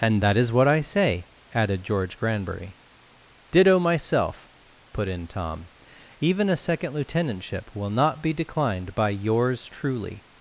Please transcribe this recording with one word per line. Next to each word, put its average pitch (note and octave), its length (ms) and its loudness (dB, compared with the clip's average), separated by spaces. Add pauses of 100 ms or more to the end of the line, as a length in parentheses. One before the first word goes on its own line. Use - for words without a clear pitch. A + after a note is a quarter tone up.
"And A2 220 2
that G2+ 120 4
is A#2 160 2
what B2+ 160 4
I D3+ 140 4
say," C#3+ 460 0 (260)
added G2+ 300 0
George F#2+ 340 -2
Granbury. F#2+ 640 -4 (720)
"Ditto, F#3 260 8
myself," D#3+ 720 0 (440)
put G2+ 160 -2
in F2 180 -4
Tom. E2+ 400 -6 (540)
"Even F#3+ 300 2
a F3 40 4
second D#3+ 380 -4
lieutenantship C3+ 840 -4
will G2+ 140 -4
not C#3 320 0
be D#3 100 -2
declined A#2+ 640 -4
by G#2+ 160 0
yours A2 560 0
truly." G#2 640 -6 (140)